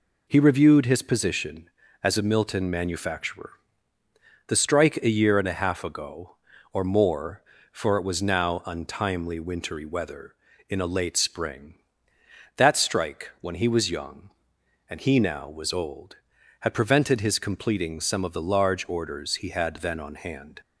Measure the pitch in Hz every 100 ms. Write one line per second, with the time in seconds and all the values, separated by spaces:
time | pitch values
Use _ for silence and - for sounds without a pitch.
0 | _ _ _ 143 147 135 151 147 123 127
1 | - 120 92 - 78 76 85 _ _ _
2 | 98 98 104 110 104 98 92 87 87 85
3 | 87 80 - - - _ _ _ _ _
4 | _ _ _ _ - 107 - 147 156 -
5 | 120 107 107 101 95 82 95 87 87 73
6 | 73 76 92 _ _ - _ 98 95 101
7 | 98 73 80 98 _ _ _ - 110 101
8 | 92 85 98 92 87 87 - 85 78 -
9 | 101 90 85 85 82 87 - 80 76 85
10 | 78 71 - _ _ _ _ 98 90 92
11 | 87 - - - 80 67 76 - _ _
12 | _ _ _ - - - 135 - - 101
13 | 78 - - _ 90 85 117 117 92 82
14 | 69 - 95 _ _ _ _ _ _ -
15 | 135 135 98 73 71 78 78 90 80 71
16 | - - _ _ _ _ 117 - 107 139
17 | 143 123 107 - - 92 - 104 82 80
18 | - 101 92 85 82 98 95 92 - 85
19 | 78 73 73 - 90 85 82 78 87 80
20 | 76 76 90 73 73 - _ _